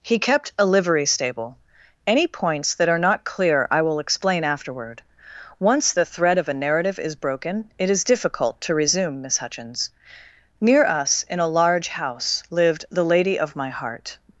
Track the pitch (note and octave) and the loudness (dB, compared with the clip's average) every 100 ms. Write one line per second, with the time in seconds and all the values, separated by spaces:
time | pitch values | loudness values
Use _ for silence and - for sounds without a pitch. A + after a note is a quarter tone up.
0 | - A3+ A#3+ D4 - - G3+ G3 F3 D#3+ | 0 0 2 0 0 0 4 4 4 0
1 | C#3+ - B2+ B2 A#2 - _ _ _ _ | 0 -2 -4 -6 -10 -12 _ _ _ _
2 | - B3 E4+ - F3 D3+ D#3 - E3+ E3+ | 0 2 0 -2 -2 -2 -4 0 2 4
3 | F3+ G#3 - - F3+ D3 - D#3 D#3+ D3+ | 2 0 -4 -2 2 2 2 2 2 -2
4 | D3 - F#3+ F3+ D3+ D3 - B2+ A2+ A#2 | -4 -2 0 0 -2 -4 -6 -10 -12 -14
5 | _ _ - - - - G3 C#4 - - | _ _ -20 -20 -20 0 2 4 2 0
6 | E3+ - F3 F3+ D3+ C3+ C#3+ D#3 F#3 F#3+ | 0 2 4 4 0 -2 0 0 0 -4
7 | D#3+ D3+ C#3+ C3+ E3 G#3 G#3+ - F#3 G3 | -8 -4 -4 -4 -6 -6 -8 -4 0 0
8 | - B3 F3 - A#2+ - - D#3 D3 F3+ | 2 2 0 0 -2 -2 -2 0 2 0
9 | F3 C3+ C3 - - - A#2 B2 - _ | -2 -4 -4 -4 -4 -12 -12 -8 -8 _
10 | - - - _ _ _ G#3+ C#4 - D#3 | -20 -20 -20 _ _ _ 4 6 4 0
11 | C#3 - - F3 E3 D#3+ E3+ F3 F3 - | -2 -2 -2 -2 0 4 4 2 -2 -6
12 | C#3+ B2 - - - F3 E3+ D#3+ - F#3 | -8 -6 -4 -4 -4 2 2 2 -4 -2
13 | E3 F3 F#3 F#3+ D3+ D3 C3+ - B2 A#2 | 2 2 2 -2 -4 -6 -8 -8 -10 -10
14 | - - _ _ | -16 -20 _ _